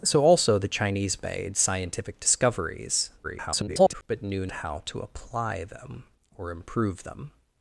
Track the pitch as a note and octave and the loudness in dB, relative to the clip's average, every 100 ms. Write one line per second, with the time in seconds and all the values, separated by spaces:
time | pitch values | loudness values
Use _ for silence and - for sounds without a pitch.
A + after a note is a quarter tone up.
0 | - D3+ D3 F3 - G#2 G2 - G2+ G2 | 4 6 8 6 6 4 2 0 0 0
1 | G2 - F#2 F#2 F#2+ G2+ - F#2+ F2+ - | -2 -2 -4 -6 -4 0 2 0 -2 -6
2 | G#2 - - - B2+ A2 D#2+ - A2 - | -8 -4 0 4 4 2 -4 -6 -2 -2
3 | - - - - - - G#2 - F#3+ - | -2 -8 -10 -8 -4 -4 -2 6 6 4
4 | - A2 G2+ F#2+ F#2 - E2 D2 - - | -6 -4 -2 -2 -4 -4 -6 -6 -8 -8
5 | - - - A#2+ A2+ F#2 F#2 - C3 B2 | -8 -12 -8 -4 -2 -4 -8 -12 -14 -14
6 | - _ _ - E2+ F2 - A#2 G#2 F2+ | -16 _ _ -12 -10 -10 -4 0 0 -2
7 | - - D3 _ _ _ | -12 -12 -14 _ _ _